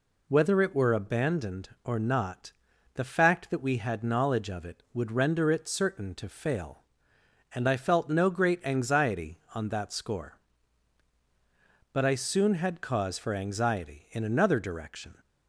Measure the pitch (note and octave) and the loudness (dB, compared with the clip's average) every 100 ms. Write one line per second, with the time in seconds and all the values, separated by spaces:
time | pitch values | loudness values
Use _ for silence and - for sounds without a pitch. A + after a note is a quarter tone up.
0 | _ _ _ C#3 D#3 G3 F#3+ C#3 B2 A2 | _ _ _ 2 4 4 2 2 4 2
1 | G2+ A#2 C#3 E3+ G#2 F#2 F#2+ - - A#2 | 0 0 0 0 -4 -8 -12 -12 -4 -2
2 | A2 C3 F#2 - - _ _ _ _ - | 0 0 -2 -8 -20 _ _ _ _ -8
3 | B2+ - E3 F3+ - C3 C3 B2 A#2 A2 | -4 4 4 4 -4 -4 0 0 -2 -2
4 | A#2 A#2 C#3 A#2+ G2 F2+ E2+ - _ A#2+ | 0 0 2 0 -2 -8 -10 -16 _ -6
5 | A2+ A#2 C#3 E3 D#3 D#3 - - F#3+ - | -2 0 2 2 2 0 -2 -2 -2 -2
6 | G2 F2+ G2 - D#3+ A2+ D#2 C2+ _ _ | -10 -8 -12 -6 -4 -4 -6 -16 _ _
7 | _ _ _ _ _ B2+ B2 C3 - E3+ | _ _ _ _ _ -2 0 0 2 2
8 | C#3+ D#3 F#3+ F3+ F3+ F3 - C3 A#2+ C#3+ | 2 2 2 2 0 0 -2 -2 2 2
9 | C#3 F2+ D#2+ E2 _ A2+ G#2+ G#2+ G2+ - | 2 0 -6 -12 _ -6 -4 -4 -6 -8
10 | - G2 C#2+ - _ _ _ _ _ _ | -6 -6 -6 -20 _ _ _ _ _ _
11 | _ _ _ _ _ _ _ _ _ C#3 | _ _ _ _ _ _ _ _ _ 0
12 | C3 C3 - F#3+ G#3 F3+ F#3 E3+ - A#2+ | 2 0 0 2 2 2 -2 -4 -2 0
13 | F#2+ F2+ - G2+ G2 G2+ A#2 G#2 D#2 D2 | 0 -4 -4 -4 -4 0 0 0 -6 -16
14 | _ A#2 G#2+ B2 G3+ C3+ G2 E2 D2+ - | _ -6 0 2 4 2 -2 -8 -10 -16
15 | - - _ _ | -18 -20 _ _